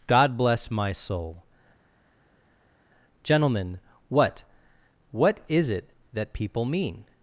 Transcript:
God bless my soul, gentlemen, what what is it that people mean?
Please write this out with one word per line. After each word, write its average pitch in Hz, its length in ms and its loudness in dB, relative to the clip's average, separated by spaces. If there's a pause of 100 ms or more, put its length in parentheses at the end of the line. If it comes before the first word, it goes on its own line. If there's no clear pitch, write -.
God 127 280 4
bless 120 340 0
my 104 220 -2
soul, 85 520 -8 (1800)
gentlemen, 113 560 0 (300)
what 131 340 2 (680)
what 175 380 2
is 151 220 0
it 92 200 -6 (220)
that 107 200 -6
people 117 320 -4
mean? 131 400 -4 (180)